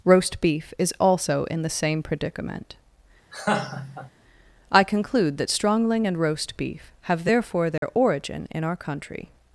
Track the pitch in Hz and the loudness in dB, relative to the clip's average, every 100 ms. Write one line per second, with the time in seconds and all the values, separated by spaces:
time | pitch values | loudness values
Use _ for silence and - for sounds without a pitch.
0 | 175 185 - - 170 151 - - 180 - | 8 6 6 0 0 0 -6 -2 -2 4
1 | 190 185 - 143 - 165 160 - 156 156 | 4 4 2 -2 -2 -4 -4 -2 0 -2
2 | - 151 147 - - - - - _ _ | -2 -4 -4 -6 -8 -10 -14 -20 _ _
3 | _ _ _ - - 135 - 135 - 139 | _ _ _ -6 -2 -2 -2 -10 -12 -14
4 | - _ _ _ _ _ _ 190 190 208 | -18 _ _ _ _ _ _ 4 4 -2
5 | 208 254 160 180 202 - 208 220 226 226 | 0 2 2 0 -4 0 2 2 2 0
6 | 214 170 160 156 - - 131 - - _ | 0 0 0 -2 -8 -6 -6 -8 -16 _
7 | - 170 175 233 - 175 165 156 - - | -2 0 2 2 2 -2 -2 -2 -2 2
8 | 254 143 - 151 - 160 160 175 - 143 | 2 2 -4 -10 -8 -4 -4 -4 -6 -8
9 | - - - _ _ | -8 -14 -14 _ _